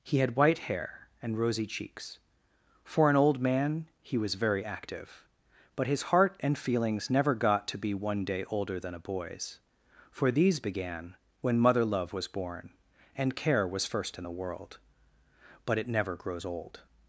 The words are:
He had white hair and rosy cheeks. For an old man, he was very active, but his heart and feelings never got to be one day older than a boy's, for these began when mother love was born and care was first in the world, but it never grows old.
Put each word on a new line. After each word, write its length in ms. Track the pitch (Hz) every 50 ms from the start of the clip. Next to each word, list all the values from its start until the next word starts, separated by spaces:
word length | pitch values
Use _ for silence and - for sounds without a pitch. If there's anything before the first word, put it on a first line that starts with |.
| _
He 140 | - 151
had 180 | 135 131 123 117
white 240 | 131 143 156 165 -
hair 500 | - - 101 85 - - - - - _ _ _
and 160 | - 117 110
rosy 280 | 110 117 117 107 110 110
cheeks. 540 | 104 - - - - _ - - - - _ _ _ _ _ _ _ _ _ _ _ _ _
For 260 | _ - - 165 156 147
an 80 | 143
old 240 | 139 143 151 143 127
man, 480 | 127 127 131 131 139 147 156 160 160 - _ _
he 160 | _ - 131
was 180 | 117 107 101 95
very 300 | 95 113 110 101 98 107
active, 640 | 107 95 - - - 95 85 82 - - - - _ _ _ _ _ _ - - _ _
but 120 | - 131
his 160 | 120 143 131 -
heart 340 | - - 175 196 185 - -
and 180 | - 139 147
feelings 540 | - - 135 120 120 117 110 107 104 - -
never 240 | 127 135 139 147 127
got 320 | 107 117 107 104 101 -
to 100 | - -
be 160 | 104 107 104 101
one 300 | 95 101 104 104 101 95
day 220 | 98 95 90 95
older 340 | - 110 104 101 95 95 90
than 160 | 82 90 87
a 40 | 85
boy's, 600 | - - 98 92 85 80 - - - - - _ _ _ _ _ _ _ _ - - _
for 200 | _ - 139 127
these 280 | 120 139 175 196 175 139
began 580 | - 104 92 95 90 90 85 80 85 87 92 _ _ _ _ _
when 180 | - 127 117 117
mother 260 | 117 123 120 120 117
love 280 | 107 104 95 90 85 -
was 140 | 95 92
born 460 | - - 98 92 90 87 87 95 95 _ _ _ _ _ _ - _ _
and 200 | - 135 131 -
care 320 | - - 160 139 110 98
was 200 | 90 92 95 -
first 320 | - - 107 90 - - -
in 60 | 87
the 80 | 85
world, 480 | 87 90 92 90 85 - 101 - - - _ _ _ _ _ _ _ _ _ _ _ _ - - - - _
but 140 | - 113 110
it 80 | 107
never 280 | 123 113 107 101 95 87
grows 300 | 85 - 98 90 85 85
old. 360 | 92 87 82 80 - - - - _ _ _ _